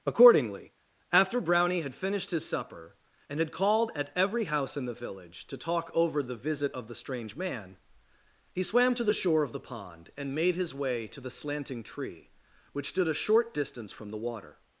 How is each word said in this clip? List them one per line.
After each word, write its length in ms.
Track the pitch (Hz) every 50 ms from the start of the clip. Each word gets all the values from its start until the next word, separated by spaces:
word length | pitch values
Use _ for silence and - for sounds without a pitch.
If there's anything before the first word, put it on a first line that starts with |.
| _
Accordingly, 680 | 143 - - 247 240 214 156 123 107 98 92 90 - _ _ _ _ _ _ _ _
after 280 | - 180 196 196 - 247
Brownie 420 | 180 156 175 175 175 175 180 180
had 120 | 156 135 123
finished 380 | - 190 196 202 190 - -
his 160 | 180 160 -
supper 500 | - 165 135 120 - 101 85 82 82 - _ _ _ _ _ _ -
and 100 | 147 151
had 120 | 165 156
called 400 | - - 190 202 214 220 226 220 -
at 180 | 151 143 - -
every 300 | 185 190 196 208 233 208
house 300 | 151 151 147 139 123 -
in 100 | 143 127
the 100 | 123 113
village 500 | - 120 110 98 95 90 85 82 - -
to 120 | - 143
talk 340 | 123 - 165 170 170 160 - -
over 300 | 165 170 160 135 147 135
the 120 | 120 123
visit 360 | 110 107 151 156 143 143 139
of 160 | - 131 113
the 80 | 107 113
strange 400 | - - - 131 123 113 107 101
man, 420 | 143 185 180 135 113 98 92 - _ _ _ - - _ _ _ _ _ _ _ _ _ _ _
he 100 | 180 180
swam 320 | - - 240 247 254 247
to 80 | 247 233
the 100 | 208 214
shore 300 | - - 180 156 156 147
of 80 | 123
the 80 | 113 -
pond 500 | - - 131 110 98 90 85 82 82 - _
and 180 | - 143 139 135
made 200 | 151 170 180 165
his 180 | 175 185 151 139
way 320 | 139 139 135 123 117 113
to 160 | 104 - 143
the 80 | 123 127
slanting 540 | - - - 147 143 147 139 - 131 117 107
tree, 480 | - - - 135 110 87 80 - - _ _ _ _ _ _ _ _ _
which 160 | 143 135 -
stood 180 | - 185 180
a 60 | 160 151
short 400 | - - - 214 233 226 226 -
distance 380 | 147 139 - - 127 110 101
from 180 | - - 110 104
the 80 | 107
water. 440 | 107 110 120 120 104 87 76 73 _ _ _ _ _